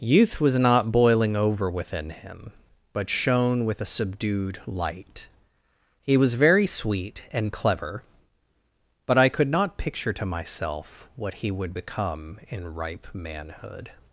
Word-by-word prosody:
Youth 180 - +4
was 140 -3 +4
not 125 -3 +4
boiling 115 -2 +4
over 105 -2 0
within 90 -2 -7
him, 80 - -16 0.4
but - - -5
shone 125 -1 +2
with 110 -1 -3
a - - -4
subdued 100 -2 -3
light. 90 +1 -8 0.7
He 135 -1 +3
was 130 -2 +4
very 165 +11 +6
sweet 105 - -2
and 110 -4 -3
clever, - - -3 1.0
but 130 0 +4
I 130 0 +8
could 150 +1 +1
not 170 +5 0
picture 145 -7 -4
to 105 - -6
myself 80 -3 -5
what - - -7
he 105 - -5
would 95 -2 -7
become 90 -1 -7
in 85 -3 -11
ripe 80 +2 -9
manhood. 80 -4 -12
105 Hz, 140 wpm, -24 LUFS, 90-125 Hz, 1.0 s, I